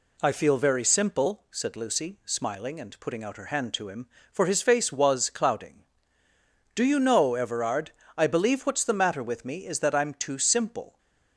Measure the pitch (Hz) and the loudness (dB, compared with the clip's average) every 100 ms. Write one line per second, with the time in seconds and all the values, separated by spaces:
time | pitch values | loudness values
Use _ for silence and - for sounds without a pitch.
0 | _ _ 151 135 151 135 143 127 117 - | _ _ -2 2 2 4 2 2 2 2
1 | 202 - 147 208 _ - 110 110 113 - | 2 0 0 -2 _ -8 -8 -6 -6 -6
2 | 160 202 - - 117 98 120 160 110 - | -6 -12 -8 -4 -4 -6 -10 -10 -14 -12
3 | - 117 107 101 95 147 120 - 104 104 | -10 -8 -10 -12 -6 -4 -4 -8 -10 -12
4 | 127 _ _ - 180 196 - 240 - 131 | -14 _ _ 0 0 2 4 2 2 2
5 | 139 131 117 - 143 110 85 - _ _ | 4 4 -2 0 0 0 -8 -20 _ _
6 | _ _ _ _ _ _ _ - 254 285 | _ _ _ _ _ _ _ -2 2 4
7 | 262 233 139 120 120 117 117 139 156 _ | 4 4 4 2 -2 -2 0 -2 -4 _
8 | - - 156 170 214 269 - 254 - 208 | -16 0 2 4 2 2 -2 -2 -2 2
9 | 185 147 117 117 123 165 190 160 151 143 | 0 0 -4 -6 -6 -10 -8 -2 0 2
10 | 147 139 - 135 - 233 220 - - _ | -2 -6 -8 -2 0 0 0 -8 -14 _
11 | _ _ _ | _ _ _